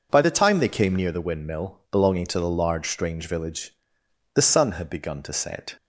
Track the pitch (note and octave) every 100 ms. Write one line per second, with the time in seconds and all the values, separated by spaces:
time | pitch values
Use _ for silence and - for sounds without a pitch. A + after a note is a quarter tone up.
0 | _ - E3 E3 G3+ G3 A#2+ - G2 F#2
1 | F2+ E2+ E2 D#2+ D#2 D#2+ F#2 - _ G2+
2 | G2 F#2 F2 F#2 F2 E2+ E2+ E2 D#2 -
3 | E2+ E2 D#2+ E2+ D#2+ D#2+ - _ _ _
4 | _ _ _ C3+ - - C3+ E2+ E2 E2
5 | - D2 C#2+ - - - - -